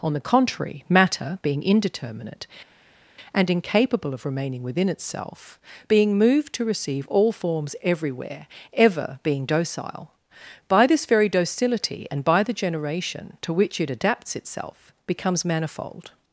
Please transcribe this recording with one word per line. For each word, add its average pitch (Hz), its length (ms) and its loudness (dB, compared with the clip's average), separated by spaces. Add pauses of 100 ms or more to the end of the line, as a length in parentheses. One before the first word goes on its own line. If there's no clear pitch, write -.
On 160 100 -2
the 147 80 -4
contrary, - 680 0
matter, 180 540 2
being 143 180 -2
indeterminate, 131 840 -2 (880)
and 185 160 2
incapable 180 640 0
of 123 100 -12
remaining 135 380 -4
within 147 260 -2
itself, - 720 -10 (300)
being 208 280 4
moved 254 380 4
to 240 100 -4
receive 139 440 -4
all 208 240 4
forms 160 500 -4
everywhere, 151 640 -4 (260)
ever 175 520 2
being 139 220 0
docile, - 680 -4 (560)
by 208 180 8
this 302 200 2
very 214 220 4
docility, 196 840 -2
and 143 120 -4
by 175 200 4
the 226 100 -4
generation 165 880 -6
(to 165 100 -6
which 180 280 0
it 151 100 -2
adapts 185 460 -4
itself), - 580 -12 (140)
becomes 180 360 -2
manifold. 160 680 -6 (220)